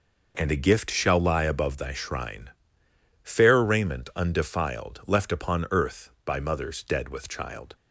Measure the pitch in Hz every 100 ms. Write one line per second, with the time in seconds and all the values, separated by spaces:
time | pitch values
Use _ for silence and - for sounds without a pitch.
0 | _ _ _ - 76 71 85 110 - -
1 | 101 87 87 80 78 76 71 69 65 67
2 | - 65 58 52 57 _ _ _ _ _
3 | _ _ - - 113 127 110 110 98 64
4 | 64 - 87 85 78 87 78 58 - -
5 | - 101 - 90 - 87 82 92 71 -
6 | - _ - 69 73 76 67 - - 71
7 | 64 65 - - - 53 58 - _